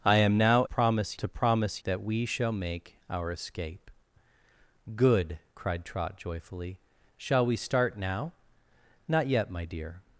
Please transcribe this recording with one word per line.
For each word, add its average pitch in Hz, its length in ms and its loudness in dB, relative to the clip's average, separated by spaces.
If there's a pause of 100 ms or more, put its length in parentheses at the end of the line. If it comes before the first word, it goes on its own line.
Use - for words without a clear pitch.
I 104 140 6
am 104 200 6
now 113 280 6
promise 113 560 0
to - 140 -6
promise 113 560 0
that 95 180 -2
we 110 240 -2
shall 117 260 -2
make 87 440 -6 (140)
our 87 220 -4
escape." 85 580 -10 (1040)
"Good!" 104 440 4 (160)
cried 87 280 -4
Trot 85 340 -6
joyfully. 90 640 -10 (380)
"Shall 127 280 0
we 120 100 2
start 123 420 0
now?" 101 360 -4 (760)
"Not 160 200 0
yet, 120 220 2
my 85 160 -6
dear. 82 380 -10 (160)